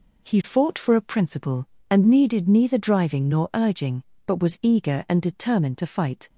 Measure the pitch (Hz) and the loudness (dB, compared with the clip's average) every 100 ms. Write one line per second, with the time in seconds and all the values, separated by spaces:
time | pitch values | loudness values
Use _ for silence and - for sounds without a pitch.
0 | _ _ - 208 - 262 311 - - 226 | _ _ -2 -2 0 0 0 -2 0 0
1 | - 220 175 135 143 127 131 - _ 196 | 0 -4 -2 -4 -6 -6 -8 -18 _ 2
2 | 202 269 269 226 175 208 240 247 202 196 | 4 4 2 0 2 2 2 -2 0 0
3 | 170 139 139 156 165 - 226 185 139 127 | 0 -2 0 0 -2 -2 -2 -2 -6 -6
4 | - - - 180 170 - 233 226 - 143 | -10 -14 -6 -2 -2 0 0 0 0 -4
5 | - 175 175 - 247 226 143 127 170 - | 0 0 0 -6 -2 0 -2 -4 -6 -4
6 | 151 127 - | -4 -6 -14